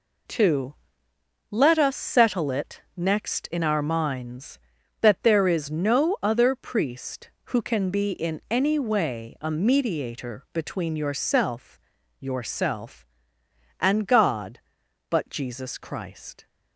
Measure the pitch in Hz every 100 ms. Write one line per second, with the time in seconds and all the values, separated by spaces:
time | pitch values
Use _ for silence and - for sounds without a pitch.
0 | _ _ - - 196 139 131 - _ _
1 | _ _ _ _ _ 208 285 320 277 -
2 | - 254 226 - 147 131 - - _ -
3 | 180 208 - - - 175 165 151 147 165
4 | 156 127 123 123 - - _ _ _ _
5 | 214 202 233 208 185 170 143 156 202 247
6 | 320 392 208 220 247 262 - 233 139 120
7 | - - - _ - 247 - 220 190 202
8 | 202 - 165 160 _ 240 285 302 233 214
9 | 156 117 113 - 156 156 208 277 247 160
10 | 123 117 123 113 _ 170 156 - 165 156
11 | 147 139 - 269 170 120 - _ _ _
12 | _ _ 131 127 113 - 170 110 110 -
13 | _ _ _ _ _ _ _ _ 185 208
14 | 202 240 165 110 101 120 _ _ _ _
15 | _ 165 - - 131 120 127 - - 127
16 | 92 - - - _ _ _